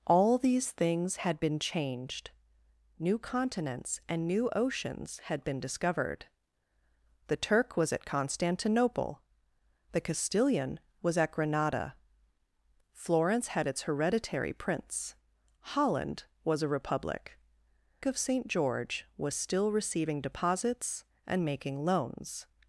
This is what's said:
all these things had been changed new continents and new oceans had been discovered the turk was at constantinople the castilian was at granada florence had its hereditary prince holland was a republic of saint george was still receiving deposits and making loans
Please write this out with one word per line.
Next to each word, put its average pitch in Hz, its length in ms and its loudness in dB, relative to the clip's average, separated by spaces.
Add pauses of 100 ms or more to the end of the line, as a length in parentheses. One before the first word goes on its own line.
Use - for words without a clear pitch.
all 208 320 6
these 254 320 2
things 170 460 0
had 165 240 -2
been 151 200 2
changed 131 680 -4 (680)
new 185 200 2
continents 196 880 -4
and 165 180 -2
new 214 280 2
oceans - 720 -4
had 147 180 -4
been 135 160 -2
discovered 135 680 -2 (1000)
the 147 80 2
turk - 400 2
was 160 160 2
at - 140 -4
constantinople 180 1160 0 (720)
the 170 80 0
castilian 160 800 0 (220)
was 170 160 2
at 160 140 4
granada 151 640 0 (1000)
florence 175 540 2
had 151 200 0
its - 140 -4
hereditary 156 720 0
prince - 600 -6 (440)
holland 151 640 0 (200)
was 156 180 2
a 151 60 0
republic - 680 -2 (680)
of 269 120 0
saint 254 300 0
george 123 580 0 (120)
was 147 180 -2
still 202 380 0
receiving 160 480 0
deposits 180 840 -2 (240)
and 180 160 0
making 139 400 -4
loans 160 640 -2 (220)